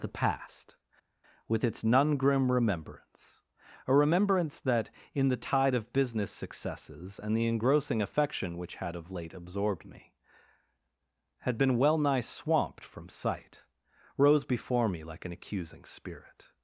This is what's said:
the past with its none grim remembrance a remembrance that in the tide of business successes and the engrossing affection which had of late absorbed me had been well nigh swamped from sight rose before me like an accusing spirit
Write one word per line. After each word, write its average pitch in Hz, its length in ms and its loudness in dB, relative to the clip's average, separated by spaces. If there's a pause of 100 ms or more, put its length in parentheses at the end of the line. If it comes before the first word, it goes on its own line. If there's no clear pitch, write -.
the - 60 -4
past - 680 -4 (680)
with 113 160 2
its 113 220 -2
none 139 320 4
grim 135 340 2
remembrance 101 920 -2 (440)
a 135 60 2
remembrance 170 640 4
that 120 300 0 (240)
in 139 160 2
the 127 80 2
tide 135 380 2
of 110 180 -4
business 117 380 0
successes 87 880 -8
and 107 180 0
the 117 80 2
engrossing 117 560 2
affection 98 560 -2
which 87 200 -8
had 85 180 -6
of 85 160 -10
late 85 240 -6
absorbed 92 500 -2
me - 300 -20 (1300)
had 120 180 -2
been 131 180 2
well 151 220 2
nigh 143 220 0
swamped 123 600 -4
from - 240 -16
sight - 580 -6 (520)
rose 143 280 6
before 120 440 0
me 85 140 -4
like 80 220 -10
an 90 80 -4
accusing 82 520 -6
spirit - 640 -14 (140)